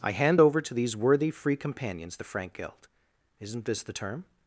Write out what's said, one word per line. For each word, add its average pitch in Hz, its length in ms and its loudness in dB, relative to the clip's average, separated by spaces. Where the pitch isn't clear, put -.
'I 104 80 -2
hand 147 300 4
over 151 220 8
to 151 120 -10
these 120 220 -2
worthy 139 360 4
free 143 260 0
companions 92 600 -8
the - 60 -12
frank 92 300 -8
geld; - 340 -14
isn't 110 260 -10
this 110 180 -4
the 107 100 -12
term? 117 340 -8